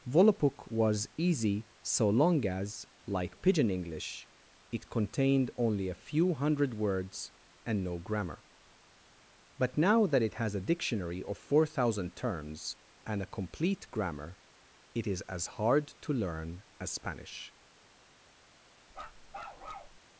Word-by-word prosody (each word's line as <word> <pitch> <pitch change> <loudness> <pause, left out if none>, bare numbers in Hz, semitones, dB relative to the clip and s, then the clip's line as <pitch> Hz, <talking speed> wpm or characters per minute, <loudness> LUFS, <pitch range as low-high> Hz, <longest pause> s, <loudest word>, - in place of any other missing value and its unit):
VOLAPUK 155 - +5
was 110 -2 +2
easy 115 - +1 0.2
so 110 - +3
long 150 - +5
as, 95 +3 -4 0.2
like 90 -3 -4
Pidgin 170 - +5
English, 85 -4 -5 0.4
it - - -6
contained 135 +4 +2
only 105 -6 +1
a 90 0 -8
few 170 +4 +2
hundred 145 -2 +1
words 95 -3 -2 0.4
and 105 -4 0
no 90 -1 -4
grammar. 100 0 -4 1.2
But 130 +1 0
now 210 +7 +6
that 135 -7 +4
it 110 - -1
has 110 -3 -2
a 100 - -2
dictionary 95 - -1
of 100 - -6
four 155 +2 +4
thousand 115 - 0
terms 75 -1 -5 0.3
and 105 -2 -3
a 95 - -6
complete 160 - -3
grammar 85 -5 -5 0.6
it 115 -2 -2
is 95 -4 -2
as 90 -3 -4
hard 140 +7 +2
to 150 - -2
learn 85 - -4 0.2
as - - -4
Spanish. - - -8
110 Hz, 125 wpm, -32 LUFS, 95-140 Hz, 1.2 s, now